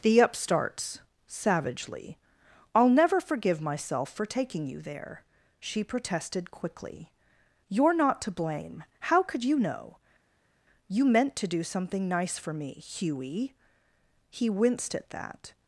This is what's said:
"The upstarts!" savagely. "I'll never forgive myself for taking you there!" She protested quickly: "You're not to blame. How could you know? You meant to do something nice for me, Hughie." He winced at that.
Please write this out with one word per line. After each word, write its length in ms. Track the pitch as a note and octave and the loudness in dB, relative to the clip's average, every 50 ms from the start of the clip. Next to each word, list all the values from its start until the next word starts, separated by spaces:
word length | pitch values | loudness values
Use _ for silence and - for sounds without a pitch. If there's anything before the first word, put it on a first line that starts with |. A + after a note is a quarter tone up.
"The 180 | - A3 A3 A#3 | 4 6 8 8
upstarts!" 800 | A#3 - - - - - F#3 D3+ - - - - - - - - _ _ _ _ _ | 6 6 2 -6 -2 0 0 0 0 -4 -6 -8 -10 -10 -10 -14 _ _ _ _ _
savagely. 880 | _ - - - A3 F#3 E3 D3 C3+ B2 - - - - - - - D3 _ _ _ _ _ _ _ _ _ _ _ _ | _ -16 -2 0 0 0 2 0 -4 -8 -8 -10 -12 -12 -14 -14 -16 -18 _ _ _ _ _ _ _ _ _ _ _ _
"I'll 160 | A3 B3 B3+ | 6 8 8
never 300 | B3 C#4+ E4 E4+ F#4+ F4+ | 8 8 8 6 4 2
forgive 400 | - - D#4 A#3 - F#3+ E3+ D3+ | 0 0 -4 0 2 0 0 0
myself 500 | D#3 D3+ C#3+ D3 - - D#3 B2+ C3+ - | -2 -4 -4 -4 -4 -4 -2 -4 -4 -4
for 160 | - - G#3+ | -4 -6 -6
taking 400 | G#3 - A#3+ C4 B3+ - E3 D3+ | -4 -2 -4 -4 -4 -4 -6 -6
you 160 | C3+ D3 D3+ | -6 -8 -10
there!" 420 | D#3 D3+ D3 - - - - - _ _ _ _ _ _ _ _ | -12 -12 -12 -10 -12 -14 -14 -16 _ _ _ _ _ _ _ _
She 240 | - - - A3 G#3 | -14 -6 -4 -4 -4
protested 680 | - - B3 - - F#3+ D#3 - - - F#3 F3 - | -2 -6 -6 -4 -2 -4 -4 -4 -4 -6 -6 -8 -8
quickly: 600 | - - - E3 - - - - - - E3 _ _ _ _ _ _ _ _ _ _ _ _ | -10 -8 -8 -8 -8 -10 -14 -12 -12 -14 -18 _ _ _ _ _ _ _ _ _ _ _ _
"You're 260 | _ F#3+ A3 C#4 D#4+ F4 | _ 2 4 4 4 6
not 280 | E4 D4 C#4 - - | 4 4 2 2 0
to 100 | - G#3+ | -6 -8
blame. 520 | F3+ - E3 D#3+ D#3 D3+ D#3 D#3+ E3 D#3+ D#3 _ _ _ | -4 -4 -4 -4 -4 -6 -8 -12 -14 -16 -16 _ _ _
How 220 | - - D#4+ F4+ F#4 | -2 2 2 2 2
could 200 | - - C4 A#3 | 2 -4 -4 0
you 160 | B3+ D#4 C#4+ | 0 2 2
know? 380 | G#3+ D#3+ - - - - - _ _ _ _ _ _ _ _ _ _ _ _ _ _ _ _ _ _ | 2 0 -2 -6 -10 -16 -20 _ _ _ _ _ _ _ _ _ _ _ _ _ _ _ _ _ _
You 180 | _ F#3+ A3+ C#4 | _ 0 2 4
meant 300 | C4+ A3+ A3+ C4+ C#4 - | 6 6 4 4 2 -2
to 100 | - - | -4 -4
do 160 | F3 F3 E3 E3+ | -2 -2 -2 -4
something 460 | - - F#3+ F#3 F3 G3 F#3+ F#3+ F3+ | -2 -4 -4 -4 -2 -4 -2 -2 0
nice 300 | F3+ F3 F3+ F3+ - - | 0 0 -2 -2 -6 -8
for 140 | - E3+ D#3 | -8 -8 -6
me, 200 | D#3 D3 C3+ - | -6 -8 -8 -10
Hughie." 840 | - - - - - F#3+ D#3+ D3 C3 C3 C3 D3+ G#3 C4 C4+ _ _ _ _ _ _ _ _ _ _ _ _ _ _ _ _ | -14 -18 -16 -8 -4 -2 -2 -2 -4 -6 -6 -4 -6 -6 -6 _ _ _ _ _ _ _ _ _ _ _ _ _ _ _ _
He 200 | - - A#3+ A3+ | -6 -2 -2 0
winced 460 | G3+ F#3+ A3+ B3 B3 B3 - - - | 2 4 2 2 2 0 -4 -6 -6
at 160 | - - _ | -8 -8 _
that. 420 | - - - - - _ - - _ _ _ | -12 -10 -10 -12 -12 _ -20 -20 _ _ _